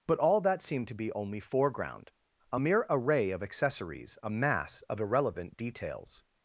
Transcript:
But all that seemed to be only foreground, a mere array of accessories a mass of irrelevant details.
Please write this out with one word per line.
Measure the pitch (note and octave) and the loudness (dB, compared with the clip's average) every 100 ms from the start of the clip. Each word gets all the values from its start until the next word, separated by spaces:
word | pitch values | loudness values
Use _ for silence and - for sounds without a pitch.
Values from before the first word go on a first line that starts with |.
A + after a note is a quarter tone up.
| - | 2
But | D#3+ | 4
all | D#3 G#3 | 6 6
that | F#3+ F#3 | 4 0
seemed | - C#3 A2+ | -2 -2 -2
to | |
be | A2 A2 | -4 -4
only | G#2 G2+ G#2 | -2 -4 -6
foreground, | - C3 C#3 B2+ D2+ A1 - _ _ _ _ | 0 4 4 2 -6 -8 -16 _ _ _ _
a | B2 | 0
mere | D3 G#3 - | 4 2 4
array | C#3+ A#2+ D3+ G2 | 2 4 4 2
of | F#2 | -2
accessories | G2 - C#3+ - F2 C2+ A#1+ - | -4 0 0 0 -8 -8 -14 -10
a | G#2+ | -6
mass | G#2+ C#3+ G#2 D2 - | 0 2 0 -2 -10
of | - G#2+ | -6 -4
irrelevant | G#2 B2 C3+ F2 F2 - | 0 2 0 -4 -10 -8
details. | A#2 - E2 A1+ G1+ - _ _ | -8 -6 -8 -8 -12 -18 _ _